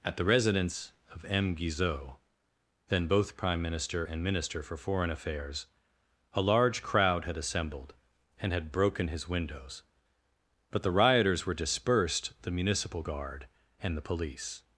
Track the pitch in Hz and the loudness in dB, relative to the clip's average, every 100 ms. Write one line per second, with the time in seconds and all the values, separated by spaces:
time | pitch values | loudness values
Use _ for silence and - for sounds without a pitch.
0 | 92 87 92 123 110 98 90 - - _ | -4 0 4 4 4 2 0 -2 -14 _
1 | _ 82 - 98 98 80 85 80 90 71 | _ -16 -2 0 2 0 -2 0 0 0
2 | 67 - _ _ _ _ _ _ _ 92 | -8 -16 _ _ _ _ _ _ _ 0
3 | 82 98 101 - 92 85 85 82 - 87 | 4 2 2 -2 0 0 -2 -4 -4 -4
4 | 82 82 90 95 80 80 - 80 - 95 | -4 -2 -2 -2 -2 -8 -8 -8 -2 0
5 | 87 78 - 76 71 73 - _ _ _ | 0 -2 -4 -6 -6 -10 -12 _ _ _
6 | _ _ _ 104 95 113 123 123 - 107 | _ _ _ 0 4 4 4 0 0 4
7 | 95 87 82 85 - 90 78 69 69 - | 4 2 -4 -6 -4 -4 -4 -8 -14 -20
8 | _ _ _ _ 101 87 78 92 98 - | _ _ _ _ -2 -2 -2 0 2 2
9 | 87 78 - 87 76 69 - - _ _ | -4 -4 -2 -2 -2 -8 -14 -18 _ _
10 | _ _ _ _ _ _ _ 104 98 92 | _ _ _ _ _ _ _ -2 2 6
11 | 120 127 98 87 - 82 80 - - 123 | 8 8 4 2 0 -2 -2 -2 2 2
12 | 85 - - - - 90 95 98 - 87 | 2 -2 -6 -8 -4 0 2 0 -2 -6
13 | 80 73 69 69 - _ _ _ 95 78 | -4 -6 -6 -10 -16 _ _ _ -4 -4
14 | - 85 80 65 - - _ | -4 -4 -4 -6 -12 -12 _